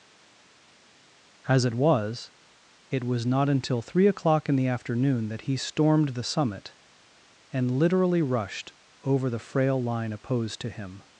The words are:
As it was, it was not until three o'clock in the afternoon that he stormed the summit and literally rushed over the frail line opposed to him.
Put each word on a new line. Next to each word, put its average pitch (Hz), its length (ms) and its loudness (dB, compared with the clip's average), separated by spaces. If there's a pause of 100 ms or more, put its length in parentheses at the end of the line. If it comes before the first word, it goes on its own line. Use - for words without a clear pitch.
(1500)
As 131 160 4
it 117 120 0
was, 120 560 0 (580)
it 127 140 -2
was 120 220 -2
not 135 240 2
until 131 320 0
three 190 260 2
o'clock 156 420 0
in 139 60 2
the 131 120 2
afternoon 123 600 0
that 110 140 -8
he 135 140 -2
stormed 156 540 2
the 120 140 -6
summit 107 500 -4 (800)
and 127 260 -2
literally 175 420 2
rushed 123 520 -4 (300)
over 135 260 0
the 113 100 -4
frail 135 420 0
line 113 300 -4
opposed 113 500 -4
to 117 80 -6
him. 101 340 -12 (160)